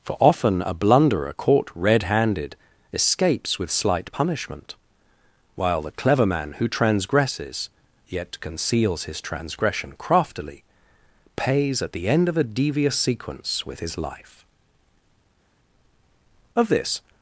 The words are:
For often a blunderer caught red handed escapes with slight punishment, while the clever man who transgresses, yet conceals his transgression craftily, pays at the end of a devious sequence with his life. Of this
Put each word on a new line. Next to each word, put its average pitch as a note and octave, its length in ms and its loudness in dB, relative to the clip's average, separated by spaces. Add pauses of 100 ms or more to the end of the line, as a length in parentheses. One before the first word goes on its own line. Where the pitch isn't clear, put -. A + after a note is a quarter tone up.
For - 160 -6
often A2 440 4
a F2+ 120 -4
blunderer G2+ 600 4
caught - 420 2
red G2+ 280 4
handed G2 520 0 (380)
escapes - 680 -2
with F2+ 100 -4
slight - 420 -2
punishment, - 640 -6 (800)
while F2 280 0
the D2+ 80 -8
clever B2+ 360 2
man D#2 320 -2
who A#2 100 0
transgresses, G#2+ 1000 0 (380)
yet F2 300 -8
conceals F2+ 680 -2
his D#2 160 -10
transgression E2 760 -4
craftily, E2+ 680 0 (720)
pays C#3 480 0
at E2 100 -8
the F2 140 -4
end E3 220 4
of E3 80 -2
a D#3 80 2
devious C#3 520 0
sequence - 720 -4
with - 140 -10
his E2 180 -6
life. - 460 -10 (2000)
Of A#3 120 4
this - 340 0 (200)